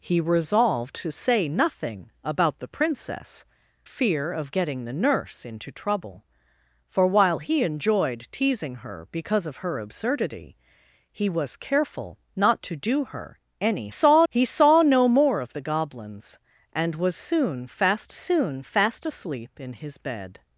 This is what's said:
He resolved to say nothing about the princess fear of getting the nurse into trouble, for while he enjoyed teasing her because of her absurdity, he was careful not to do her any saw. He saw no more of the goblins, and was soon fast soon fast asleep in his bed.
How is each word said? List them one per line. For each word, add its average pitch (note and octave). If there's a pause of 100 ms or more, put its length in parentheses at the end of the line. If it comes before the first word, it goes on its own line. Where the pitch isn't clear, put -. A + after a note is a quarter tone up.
He F3
resolved E3
to -
say G#3+
nothing C#3+ (140)
about D3+
the B2
princess - (380)
fear D#3+
of C#3+
getting C#3+
the A#2
nurse G3
into A2+
trouble, G2 (640)
for F#3
while F#3
he C#4+
enjoyed D3+
teasing G#3
her G2
because E3+
of D3
her D#3+
absurdity, A2+ (540)
he G3+
was D#3+
careful C3 (180)
not G#3
to -
do B3+
her - (220)
any E3
saw. D#4
He A#3+
saw D#4
no C4
more A#3+
of B2
the D3
goblins, C3 (340)
and E3
was F3
soon E3+
fast -
soon F#3
fast -
asleep C#3
in B2+
his D3
bed. G2+ (180)